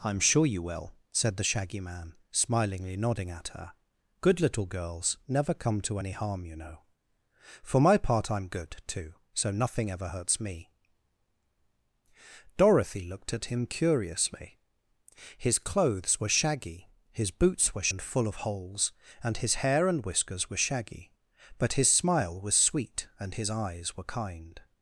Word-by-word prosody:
"I'm 105 Hz, -3 st, -2 dB
sure 150 Hz, -, +7 dB
you 105 Hz, -, -1 dB
will," 85 Hz, -3 st, -9 dB, 0.2 s
said 110 Hz, -5 st, +1 dB
the 105 Hz, -, -3 dB
shaggy 100 Hz, -1 st, -1 dB
man, 90 Hz, -3 st, -12 dB, 0.2 s
smilingly 95 Hz, -5 st, 0 dB
nodding 105 Hz, -4 st, -2 dB
at 85 Hz, -1 st, -10 dB
her. -, -, -15 dB, 0.5 s
"Good 180 Hz, -1 st, +4 dB
little 125 Hz, -9 st, +1 dB
girls 85 Hz, -2 st, -3 dB
never 145 Hz, +5 st, +1 dB
come 115 Hz, -9 st, -2 dB
to 100 Hz, +1 st, -3 dB
any 95 Hz, -1 st, -6 dB
harm, 100 Hz, -4 st, -6 dB
you 80 Hz, -1 st, -14 dB
know. 80 Hz, 0 st, -16 dB, 0.8 s
For 130 Hz, -, +2 dB
my 190 Hz, +7 st, +8 dB
part, 115 Hz, -, -1 dB
I'm 100 Hz, -3 st, -3 dB
good, 90 Hz, -4 st, -10 dB
too; 80 Hz, +2 st, -8 dB, 0.2 s
so 105 Hz, -, +1 dB
nothing 115 Hz, 0 st, -2 dB
ever 90 Hz, 0 st, -7 dB
hurts 90 Hz, 0 st, 0 dB
me." 95 Hz, -7 st, -10 dB, 1.9 s
Dorothy 100 Hz, -, +5 dB
looked 95 Hz, +4 st, -10 dB
at 115 Hz, -, -4 dB
him 120 Hz, -1 st, -3 dB
curiously. 135 Hz, -, -1 dB, 0.8 s
His 120 Hz, -5 st, +3 dB
clothes 120 Hz, -, +1 dB
were 105 Hz, -, -3 dB
shaggy, 105 Hz, -, +1 dB, 0.2 s
his 110 Hz, -5 st, -2 dB
boots 180 Hz, -, +3 dB
were 105 Hz, -, +1 dB
and 95 Hz, -1 st, 0 dB
full 125 Hz, -4 st, -1 dB
of 100 Hz, -, -8 dB
holes, 100 Hz, -2 st, -2 dB, 0.3 s
and 110 Hz, -3 st, -2 dB
his 110 Hz, -1 st, +2 dB
hair 140 Hz, +7 st, +2 dB
and 160 Hz, -, -1 dB
whiskers 95 Hz, 0 st, -1 dB
were -, -, +1 dB
shaggy. -, -, -5 dB, 0.4 s
But -, -, 0 dB
his 135 Hz, -1 st, +6 dB
smile 150 Hz, -, +3 dB
was 100 Hz, -1 st, +1 dB
sweet -, -, +4 dB
and 95 Hz, -2 st, -9 dB
his 110 Hz, +1 st, -3 dB
eyes 95 Hz, -7 st, -5 dB
were 95 Hz, -, -11 dB
kind. 85 Hz, -8 st, -9 dB
100 Hz, 160 wpm, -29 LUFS, 90-120 Hz, 1.9 s, my